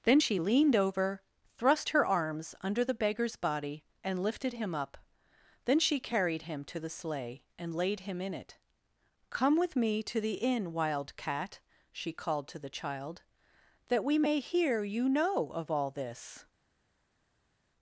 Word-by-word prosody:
Then 255 +5 +8
she 220 -11 +4
leaned 245 - +5
over, 195 -1 +2 0.4
thrust 280 +6 +4
her 300 -2 +5
arms 160 -4 -1
under 205 +6 +1
the 260 - +1
beggar's 220 +1 0
body, 150 0 -3 0.2
and 190 -1 -2
lifted 230 +5 -1
him 215 -8 -4
up. 140 -2 -4 0.7
Then 265 +5 +5
she 305 -3 +4
carried 180 -10 0
him 155 -3 -6
to 170 - -7
the 160 0 -6
sleigh 145 -6 -6
and 170 -1 -6
laid 185 +3 0
him 185 -2 -6
in 190 0 -4
it." - - -11 0.7
Come 280 +4 +4
with 350 -2 +1
me 220 -3 +2
to 225 +1 -2
the 215 -1 -1
inn, 230 -7 0
wild 155 -4 -2
cat," 145 +7 -4 0.3
she 165 - -6
called 150 -4 -3
to 165 - -10
the 140 -2 -10
child," 140 +3 -7 0.7
that 240 -3 +3
we 295 +2 +4
may 300 0 +4
hear. 275 -6 +1
you 225 +6 0
know 315 +8 +2
of 165 -1 -6
all 140 -3 0
this." 130 -4 -9
195 Hz, 165 wpm, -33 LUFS, 160-245 Hz, 0.7 s, Then